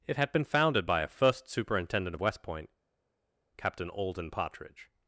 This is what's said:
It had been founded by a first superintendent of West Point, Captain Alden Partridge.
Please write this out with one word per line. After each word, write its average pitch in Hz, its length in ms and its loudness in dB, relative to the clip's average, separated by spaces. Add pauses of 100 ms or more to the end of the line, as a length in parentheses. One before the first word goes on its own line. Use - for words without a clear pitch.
It 143 100 -2
had 143 140 0
been 156 120 2
founded 143 440 2
by 85 160 2
a 78 60 -2
first - 400 2
superintendent 95 680 -2
of 80 60 -10
West 101 240 -2
Point, 78 260 -8 (880)
Captain 90 320 -4
Alden 92 420 -6
Partridge. - 600 -8 (160)